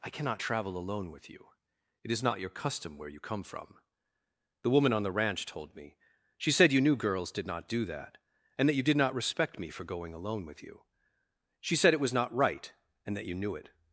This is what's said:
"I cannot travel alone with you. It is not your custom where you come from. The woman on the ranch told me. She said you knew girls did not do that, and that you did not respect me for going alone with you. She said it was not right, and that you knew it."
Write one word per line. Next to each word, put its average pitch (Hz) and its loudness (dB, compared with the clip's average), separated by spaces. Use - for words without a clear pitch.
"I 120 -10
cannot 123 -4
travel 98 -2
alone 92 -4
with 71 -18
you. - -20
It 110 -6
is 113 -2
not 117 2
your 92 -6
custom - -6
where 73 -10
you 73 -12
come 101 -6
from. - -14
The 120 2
woman 139 6
on 107 2
the 98 0
ranch 104 0
told 76 -12
me. 73 -16
She - 0
said 160 8
you 135 6
knew 147 6
girls 95 -2
did 87 -4
not 85 -6
do 117 -2
that, 78 -10
and 139 4
that 147 2
you 131 2
did 147 4
not 135 2
respect - -2
me 85 -6
for 82 -12
going 85 -8
alone 95 -6
with 73 -14
you. - -18
She - -2
said 165 6
it 151 0
was 123 0
not 123 0
right, 113 0
and 104 -4
that 107 -8
you 90 -4
knew 98 -4
it." - -12